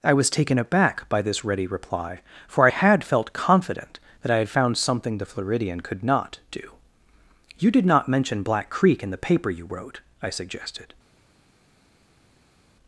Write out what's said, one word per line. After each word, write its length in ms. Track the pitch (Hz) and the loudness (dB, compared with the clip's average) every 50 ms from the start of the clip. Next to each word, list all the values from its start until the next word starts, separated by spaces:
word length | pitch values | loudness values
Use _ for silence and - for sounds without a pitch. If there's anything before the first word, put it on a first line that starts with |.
| - | 4
I 100 | 156 143 | 4 4
was 180 | 139 131 - | 4 2 2
taken 260 | - - 147 - 135 | 2 0 2 2 2
aback 500 | 123 117 - - 185 190 123 - - - _ | 0 0 2 2 4 4 2 0 -4 -4 _
by 120 | 107 104 | -2 0
this 240 | 101 104 101 - - | 0 -2 -4 -4 -2
ready 220 | 104 98 95 92 | -2 -2 -2 -2
reply, 540 | 90 95 90 - - 95 87 85 85 90 90 _ - - - - | -4 -4 -8 -6 -6 -6 -6 -4 -8 -10 -14 _ -20 -20 -20 -20
for 200 | - - - 131 | -4 0 2 2
I 40 | 127 | 2
had 340 | - - 190 202 208 165 | 2 4 4 4 4 4
felt 300 | - - 143 120 110 - | 2 -2 -2 -2 -2 -4
confident 640 | _ - - - 180 185 180 - 92 - - _ - - _ - - _ | _ -6 2 4 4 4 4 -2 -8 -10 -10 _ -20 -20 _ -20 -20 _
that 80 | - 120 | -2 0
I 60 | 117 | 2
had 120 | 113 110 101 | 2 0 0
found 280 | - 135 127 120 113 | 0 2 2 2 0
something 400 | - - - 127 117 - 120 110 | -2 -2 -2 -2 -2 -4 -6 -6
the 80 | 101 101 | -6 -8
Floridian 560 | - - - 95 98 113 120 113 92 85 87 | -8 -8 -8 -4 -2 -2 -2 -2 -4 -6 -8
could 220 | - - - 92 | -8 -8 -8 -6
not 360 | 98 123 139 120 - - - - _ _ | 0 0 0 0 -2 -6 -14 -20 _ _
do. 180 | - - - - - _ _ _ _ _ _ _ _ _ _ _ _ _ _ _ - | -14 -14 -14 -16 -20 _ _ _ _ _ _ _ _ _ _ _ _ _ _ _ -8
"You 120 | - 175 233 | 0 0 2
did 160 | 220 262 190 | 4 4 4
not 220 | 180 160 135 - | 4 4 4 4
mention 360 | - 131 135 127 - 120 104 | 2 0 0 0 -2 -4 -4
Black 280 | 95 110 110 104 - - | -2 0 -2 -2 -2 -6
Creek 320 | - - - 190 131 - | 0 4 4 4 4 4
in 80 | - 98 | -2 -8
the 80 | 95 | -8
paper 320 | - - - 175 - - 110 | -8 0 0 0 0 0 -4
you 160 | 87 85 85 | -6 -6 -10
wrote," 360 | 95 95 92 - - - - _ _ _ _ | -12 -12 -12 -12 -14 -16 -18 _ _ _ _
I 80 | - 113 | -10 -8
suggested. 640 | - - 92 92 - - - - - - - _ - _ _ _ _ _ _ _ _ _ _ _ _ _ _ _ _ _ _ _ _ _ _ _ _ _ _ _ _ _ _ _ _ _ _ _ _ _ _ | -8 -8 -10 -10 -10 -12 -12 -12 -14 -14 -20 _ -20 _ _ _ _ _ _ _ _ _ _ _ _ _ _ _ _ _ _ _ _ _ _ _ _ _ _ _ _ _ _ _ _ _ _ _ _ _ _